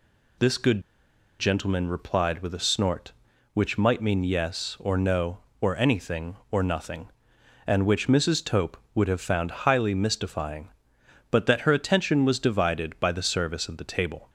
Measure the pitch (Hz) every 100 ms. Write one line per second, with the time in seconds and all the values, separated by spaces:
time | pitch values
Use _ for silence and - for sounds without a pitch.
0 | _ _ _ _ 123 - 127 107 - _
1 | _ _ _ _ 101 95 98 92 87 87
2 | - 95 85 85 90 87 - - 98 85
3 | - _ _ _ _ 104 98 - 110 123
4 | 107 95 90 90 82 - - - 101 92
5 | 95 92 85 95 _ _ 101 87 131 104
6 | - 82 85 98 _ 101 92 80 - 82
7 | - _ _ _ _ _ - 101 98 104
8 | - 135 156 160 - 107 82 - _ 110
9 | 95 92 - 87 85 - 139 131 107 95
10 | 107 - 95 - 76 76 78 _ _ _
11 | _ - _ 117 104 120 156 143 - 190
12 | - 147 135 127 127 101 87 82 80 -
13 | 90 87 - 90 82 82 - 78 76 -
14 | 87 76 -